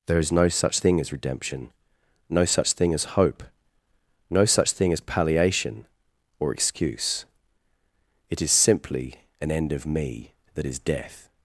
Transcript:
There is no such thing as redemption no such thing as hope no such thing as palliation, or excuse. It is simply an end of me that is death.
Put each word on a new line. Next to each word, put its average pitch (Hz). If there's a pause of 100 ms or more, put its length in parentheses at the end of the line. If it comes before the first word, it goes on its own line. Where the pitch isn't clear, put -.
There 85
is 78
no 87
such -
thing 90
as 69
redemption 65 (600)
no 87
such -
thing 87
as -
hope 90 (880)
no 95
such -
thing 92
as 80
palliation, 80 (540)
or 76
excuse. - (1040)
It -
is 76
simply 65 (240)
an 76
end 78
of 71
me 73 (240)
that 73
is 65
death. - (140)